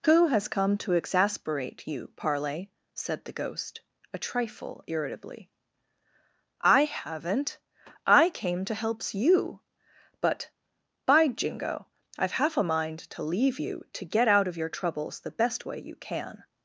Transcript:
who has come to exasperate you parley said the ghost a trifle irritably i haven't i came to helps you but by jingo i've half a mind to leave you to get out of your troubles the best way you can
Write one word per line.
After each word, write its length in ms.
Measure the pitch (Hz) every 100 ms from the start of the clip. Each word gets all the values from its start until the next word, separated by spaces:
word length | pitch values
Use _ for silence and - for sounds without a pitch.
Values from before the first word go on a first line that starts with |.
who 220 | - 330 339
has 200 | 254 -
come 300 | 202 196 202
to 140 | -
exasperate 920 | 175 - 185 202 208 - 147 127 -
you 260 | - 139 -
parley 560 | - 151 147 143 151 202 _ _
said 320 | - - 160
the 60 | -
ghost 500 | - 131 160 - - _ _ _
a 40 | 190
trifle 680 | - 247 226 - - - -
irritably 640 | 160 143 110 - - - _ _ _ _ _ _ _ _ _ _ _
i 240 | 180 196
haven't 760 | 202 - - 160 165 226 285 - _ _ - -
i 260 | - 214 339
came 340 | - 196 180
to 100 | 190
helps 400 | 214 220 226 -
you 460 | 190 269 370 - 196 _ _ _ _ _ _
but 300 | 175 - - _ _ _ _ _ -
by 220 | 302 320
jingo 580 | 214 151 143 - - - _ _ -
i've 140 | 185
half 240 | - 302 302
a 80 |
mind 360 | 175 160 160 160 -
to 120 | -
leave 380 | 156 185 262 214
you 240 | 143 - -
to 120 | -
get 240 | 165 214 240
out 200 | 202 190
of 80 | 170
your 140 | 160
troubles 500 | - 175 160 156 -
the 100 | 156
best 360 | - 233 - -
way 140 | 139
you 160 | - -
can 480 | - 165 - - - _